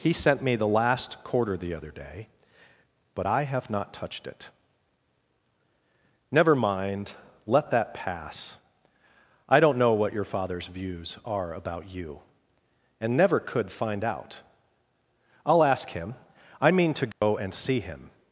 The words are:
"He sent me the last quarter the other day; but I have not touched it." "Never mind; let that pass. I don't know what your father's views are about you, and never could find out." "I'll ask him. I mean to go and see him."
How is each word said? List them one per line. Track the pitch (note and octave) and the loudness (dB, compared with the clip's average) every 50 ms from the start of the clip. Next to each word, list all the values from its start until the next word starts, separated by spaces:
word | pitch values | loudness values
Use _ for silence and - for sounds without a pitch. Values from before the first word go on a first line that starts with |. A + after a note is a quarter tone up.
"He | - D#3+ E3 | 2 2 0
sent | - - D#3 C#3 B2 | 4 4 2 2 4
me | C3+ C3 B2 | 2 0 0
the | A2 G#2+ | 2 2
last | G#2+ G#2 A2 A#2 A#2+ B2+ B2 - - - - - | 2 2 2 4 2 0 0 -4 -12 -16 -16 -8
quarter | - - B2 A#2 G#2 F#2+ | -2 0 0 0 0 -2
the | E2 F2+ F2 E2+ | -4 -4 -6 -8
other | D#2 D2 D2+ | -8 -10 -12
day; | C2+ C#2+ C#2 C#2 D2+ F#2+ A2+ _ _ _ _ _ _ _ - _ _ _ _ _ _ _ _ _ _ | -14 -14 -16 -14 -14 -14 -16 _ _ _ _ _ _ _ -20 _ _ _ _ _ _ _ _ _ _
but | G2 F#2 | -4 -2
I | G2 G#2+ C3 D3 | 0 0 0 0
have | C3 C#3 B2+ - - | -2 -4 -6 -4 -2
not | G#2+ G2+ G2 - | -4 -4 -4 -4
touched | - - - - - - - | -10 -12 -12 -10 -10 -12 -14
it." | - - _ - - _ _ _ _ _ _ _ _ _ _ _ _ _ _ _ _ _ _ _ _ _ _ _ _ _ _ _ _ _ _ _ _ _ _ _ _ | -14 -16 _ -20 -20 _ _ _ _ _ _ _ _ _ _ _ _ _ _ _ _ _ _ _ _ _ _ _ _ _ _ _ _ _ _ _ _ _ _ _ _
"Never | C3 D3+ E3+ D#3+ D3+ | 2 4 6 6 4
mind; | C3 A2+ G2+ G2 F#2+ G2 G2 G2 G2 G2+ - - - - - _ _ _ | 4 4 0 0 0 -2 -2 -2 -4 -6 -10 -12 -18 -20 -20 _ _ _
let | G#2 A#2 D3 D3+ - | 2 2 2 2 2
that | C#3 A#2 G#2+ - - | 0 0 0 -2 -8
pass. | - - F#2+ F2+ E2 D#2 D2+ - - - - - _ _ _ _ _ _ _ _ _ _ _ _ _ _ _ _ _ _ - | -8 -8 -8 -8 -8 -10 -12 -12 -12 -14 -14 -16 _ _ _ _ _ _ _ _ _ _ _ _ _ _ _ _ _ _ 4
I | B2+ D3 | 6 6
don't | D#3+ D3+ C3 B2 | 6 6 4 4
know | B2 A#2+ A2 | 4 4 4
what | G#2 G#2 G2+ - | 4 2 0 0
your | G#2+ G2 | -4 -4
father's | - - G2+ F#2 F2+ F2+ F2 F2 | -4 -4 -4 -4 -4 -6 -8 -8
views | F#2 F2+ F#2 F#2+ F#2 F2+ E2+ E2+ - - - - | -10 -10 -8 -8 -8 -8 -8 -10 -12 -14 -12 -8
are | A#2+ G#2 G2+ F2+ E2+ | -6 -4 -4 -4 -6
about | E2 F2 E2+ F2 E2+ F2 E2 F#2+ | -8 -8 -8 -8 -8 -8 -10 -12
you, | F#2 F#2 F2 D#2 C#2+ - _ _ _ _ _ _ _ _ _ _ _ _ _ _ _ _ | -10 -10 -10 -10 -12 -16 _ _ _ _ _ _ _ _ _ _ _ _ _ _ _ _
and | A2+ A2+ A#2+ | -4 0 2
never | C#3 F#3 F#3+ E3 A#2 | 4 4 4 2 0
could | - - - B2+ G#2 F#2+ | -2 -2 -4 -4 -4 -4
find | - - A#2 A2 G#2 G2+ G#2+ | -4 -6 -4 -4 -2 -2 -4
out." | A2+ F#2+ C2 - - - - - _ _ _ _ _ _ _ _ _ _ _ _ _ _ _ _ _ _ _ _ | -4 -4 -6 -10 -14 -18 -20 -20 _ _ _ _ _ _ _ _ _ _ _ _ _ _ _ _ _ _ _ _
"I'll | C#3+ E3 E3+ D#3 | 2 4 6 6
ask | C#3 C3 - - - | 4 4 0 -2 -8
him. | - F2 E2 G2+ C3 - - _ _ _ - - - - | -8 -8 -8 -8 -12 -14 -18 _ _ _ -20 -20 -6 4
I | C3 D#3 | 4 6
mean | F3+ F#3 F3 D#3+ C#3+ | 6 6 4 4 2
to | - C3+ | 0 -4
go | A2 - _ G#2+ G#2+ G#2 | -4 0 _ 2 2 2
and | - G#2+ F#2+ | 0 -4 -8
see | F#2 - - - C3 A#2+ | -8 -6 -2 -2 -2 -2
him." | F#2 F2+ D#2 C2+ C2 D2 _ _ _ _ | -2 -6 -12 -14 -16 -20 _ _ _ _